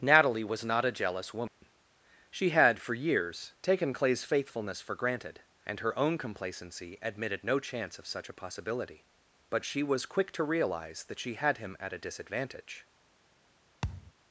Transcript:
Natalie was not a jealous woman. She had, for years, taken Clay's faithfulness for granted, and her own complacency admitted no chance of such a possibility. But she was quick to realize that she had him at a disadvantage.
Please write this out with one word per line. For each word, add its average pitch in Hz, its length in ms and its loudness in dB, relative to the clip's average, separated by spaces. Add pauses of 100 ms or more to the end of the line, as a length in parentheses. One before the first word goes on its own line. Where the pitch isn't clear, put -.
Natalie 135 400 8
was 107 220 -4
not 117 180 2
a 127 80 2
jealous 95 400 -2
woman. - 360 -8 (640)
She 185 180 2
had, 139 300 8
for - 160 -4
years, 117 640 0
taken 175 320 2
Clay's 127 300 2
faithfulness 117 580 -2
for 107 140 -6
granted, 123 460 -4 (220)
and 104 160 -6
her 113 180 -2
own 156 200 2
complacency 92 880 -8
admitted 104 400 -4
no 127 160 2
chance 113 400 -6
of - 80 -16
such - 200 -8
a 92 60 -12
possibility. 95 720 -6 (460)
But 113 120 2
she 143 200 -2
was 135 240 0
quick - 260 0
to 165 100 0
realize 92 600 -2
that - 160 -10
she 120 160 -6
had 143 240 0
him 95 200 -8
at 95 140 -6
a 87 60 -8
disadvantage. - 880 -8 (1400)